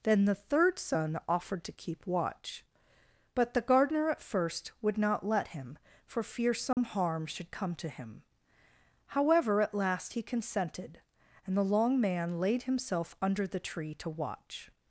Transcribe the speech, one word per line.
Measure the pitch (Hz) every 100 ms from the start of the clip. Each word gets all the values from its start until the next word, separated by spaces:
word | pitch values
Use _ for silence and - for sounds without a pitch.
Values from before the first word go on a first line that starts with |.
Then | 220 214
the | 202
third | 190 _ 294 359 370
son | - 165 156 156 -
offered | 175 - 180
to | -
keep | - - 165 -
watch; | 180 143 - - - _ _ _ _ _ _ _
but | - 240
the | 240
gardener | 226 262 277 311 311
at | -
first | - 202 165 - - _
would | 214 208
not | 208 214 202
let | 214 -
him, | 151 131 151 _ - _
for | -
fear | 214 - 233
some | 233 - 254
harm | 240 208 175 160 156
should | - 170
come | - 180
to | 165 160
him: | - 113 110 _ _ _ _ _ _ _ _ _
however, | 277 285 330 240 208
at | 214
last | 208 190 185 -
he | 233
consented, | 214 240 - 208 170 - 180 165 _ _ _ -
and | -
the | 190
long | 196 208 233 269
man | 208 180 170 175
laid | 190 247
himself | 254 254 - 170 165 -
under | 196 196
the | 190 180
tree | - - 156
to | 151 165
watch. | 156 131 - _ - - _ _